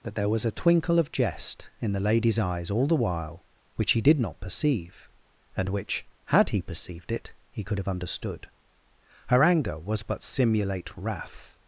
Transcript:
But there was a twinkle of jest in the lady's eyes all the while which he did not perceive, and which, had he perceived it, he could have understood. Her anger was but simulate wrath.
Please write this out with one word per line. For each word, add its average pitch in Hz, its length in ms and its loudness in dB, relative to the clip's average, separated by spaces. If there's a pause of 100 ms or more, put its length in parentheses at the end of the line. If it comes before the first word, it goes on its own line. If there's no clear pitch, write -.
But 107 120 -8
there 104 140 0
was 110 160 0
a 113 60 2
twinkle 170 480 2
of 156 140 -2
jest - 580 -4 (100)
in 104 140 0
the 98 60 0
lady's 110 400 2
eyes 90 320 -2
all 120 160 2
the 160 80 2
while 85 500 -2 (300)
which - 180 0
he 117 80 2
did 147 180 6
not 95 220 -4
perceive, 95 680 -2 (460)
and 92 140 -2
which, 98 360 -4 (200)
had 190 240 4
he 98 120 0
perceived - 520 -4
it, - 200 -8 (160)
he 107 140 -8
could 101 140 -2
have 98 100 -2
understood. 92 640 -4 (760)
Her 127 140 6
anger 143 380 2
was 101 240 -2
but - 180 -4
simulate 104 760 0
wrath. - 600 -10 (100)